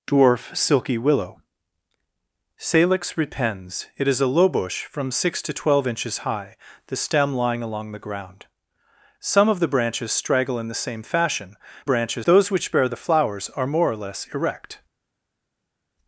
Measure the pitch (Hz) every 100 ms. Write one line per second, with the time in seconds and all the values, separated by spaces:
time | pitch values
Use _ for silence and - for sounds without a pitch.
0 | - 139 131 123 - - - 139 - 117
1 | 131 135 92 - _ _ _ _ _ _
2 | _ _ _ _ _ _ - 160 180 185
3 | - - 151 - 120 98 90 - - -
4 | 139 131 131 143 185 131 92 - - 151
5 | 131 - 175 - - - 156 143 127 113
6 | 117 - 135 107 98 - - - _ 131
7 | - 151 143 131 123 120 113 107 107 104
8 | 107 101 92 95 - _ _ _ _ _
9 | _ _ - 202 214 185 160 131 117 -
10 | 113 - - 131 127 120 113 113 - 113
11 | 110 170 170 - 92 101 - - - 123
12 | 113 - 113 190 196 190 - 156 127 117
13 | - 160 123 101 - - 131 156 160 107
14 | 98 98 - 139 151 - - - _ _
15 | _ _ _ _ _ _ _ _ _ _